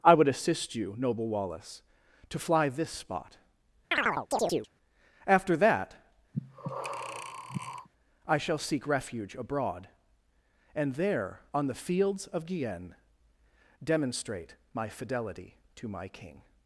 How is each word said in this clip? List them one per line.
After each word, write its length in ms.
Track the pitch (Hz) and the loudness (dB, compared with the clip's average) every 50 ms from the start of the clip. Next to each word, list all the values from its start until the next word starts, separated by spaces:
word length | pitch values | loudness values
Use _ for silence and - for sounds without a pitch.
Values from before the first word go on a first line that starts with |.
| - | 12
I 100 | 165 170 | 10 10
would 140 | 156 156 | 10 10
assist 480 | 139 131 - - 175 160 - - - - | 6 4 2 0 0 0 0 -4 -6 -4
you, 200 | 117 104 104 104 | -4 -4 -4 -4
noble 300 | 120 131 127 113 110 113 | -2 0 0 0 0 -2
Wallace, 560 | 113 107 104 98 90 80 82 - - - - _ _ _ _ _ _ _ _ - _ | -2 0 0 -2 -2 -6 -8 -10 -16 -18 -18 _ _ _ _ _ _ _ _ -14 _
to 100 | - 160 | -8 -6
fly 300 | - - 165 160 151 139 | 0 2 4 4 4 2
this 220 | 123 147 160 - | 0 -2 -4 -4
spot. 460 | - - - - 92 80 - - - - _ _ _ _ _ _ _ _ _ _ 339 294 240 220 165 143 113 _ 285 - 226 175 170 131 107 - _ _ _ _ _ _ _ _ _ _ - | -6 -12 -8 -6 -8 -8 -8 -10 -20 -20 _ _ _ _ _ _ _ _ _ _ -2 0 2 0 0 -2 -2 _ 0 0 2 2 2 0 -2 -4 _ _ _ _ _ _ _ _ _ _ 4
After 300 | - 190 185 - - 170 | 4 4 4 6 4 4
that, 380 | 147 185 220 156 95 95 - - - _ _ _ _ _ _ - - - - - - - - - - - - - - - - - - - - - - - - - - - - - - - - _ _ _ _ _ _ _ | 6 6 6 6 4 0 -4 -10 -20 _ _ _ _ _ _ -8 -8 -8 -8 -18 -12 -10 -8 -8 -6 -6 -6 -8 -8 -8 -10 -10 -12 -12 -12 -14 -14 -14 -10 -10 -8 -8 -8 -12 -12 -16 -18 _ _ _ _ _ _ _
I 100 | - 160 | 0 0
shall 200 | 147 - - 160 | 0 2 0 -2
seek 280 | 147 - - 160 131 - | -2 0 -2 -2 -2 0
refuge 500 | 143 147 131 - - 123 117 104 95 - | 0 0 0 0 -4 -8 -8 -8 -8 -8
abroad; 520 | 131 120 - 143 143 127 98 87 90 95 - _ _ _ _ _ _ _ _ _ _ _ _ _ _ _ _ - | -12 -8 -4 -2 0 0 -2 -2 -4 -10 -18 _ _ _ _ _ _ _ _ _ _ _ _ _ _ _ _ -4
and 220 | - 147 139 127 | -2 -2 -2 0
there, 460 | 135 180 208 190 123 98 92 95 - - _ - | 0 0 0 0 0 -2 -4 -6 -14 -18 _ -2
on 140 | 143 147 | -2 0
the 80 | 135 117 | 0 -2
fields 520 | - - - 180 185 196 196 196 190 - | -4 -4 -2 2 2 2 2 0 -4 -8
of 180 | - - 170 165 | -6 -6 -6 -4
Guienne, 500 | 165 185 170 135 110 92 85 90 87 - _ _ _ _ _ _ _ _ _ _ _ _ _ _ _ _ _ 131 | -4 -4 -4 -4 -4 -4 -6 -10 -14 -16 _ _ _ _ _ _ _ _ _ _ _ _ _ _ _ _ _ 0
demonstrate 720 | 139 160 156 147 127 120 - - - 107 90 82 - - _ _ _ _ | 0 2 2 2 0 -2 -4 -6 -6 -6 -8 -8 -12 -18 _ _ _ _
my 160 | 120 113 104 | -6 -6 -6
fidelity 680 | - - - 110 131 120 117 101 87 90 90 98 - _ _ _ _ | -6 -10 -8 -4 -4 -4 -4 -4 -8 -10 -14 -16 -20 _ _ _ _
to 120 | - - | -12 -10
my 200 | 113 98 87 95 | -8 -8 -8 -10
king." 340 | 95 - - 104 80 73 - - _ _ _ _ | -10 -12 -16 -18 -18 -20 -20 -20 _ _ _ _